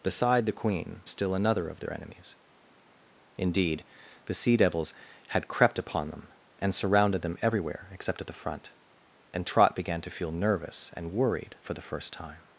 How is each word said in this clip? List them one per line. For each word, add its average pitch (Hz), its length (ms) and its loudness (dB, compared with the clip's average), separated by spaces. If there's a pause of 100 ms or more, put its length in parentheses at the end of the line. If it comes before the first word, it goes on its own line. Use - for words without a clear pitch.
Beside 123 440 2
the 107 40 0
queen 92 540 -4
still 95 300 -2
another 101 320 2
of 80 120 -12
their - 140 -6
enemies. - 420 -12 (1000)
Indeed, 87 480 0 (420)
the - 80 -4
sea 120 220 4
devils 85 380 4 (340)
had - 200 -2
crept - 300 4
upon 78 320 -4
them 76 180 -14 (320)
and 98 140 0
surrounded 101 480 4
them 87 200 -4
everywhere 95 500 -2
except - 300 -4
at - 60 -8
the 82 60 -12
front, - 380 -8 (640)
and 90 120 -2
Trot - 300 6
began 85 260 -4
to 90 80 -8
feel 82 220 -6
nervous 87 640 0
and 85 160 -6
worried 107 500 -2
for 92 120 -8
the 78 100 -8
first - 300 -8
time. 80 280 -14 (160)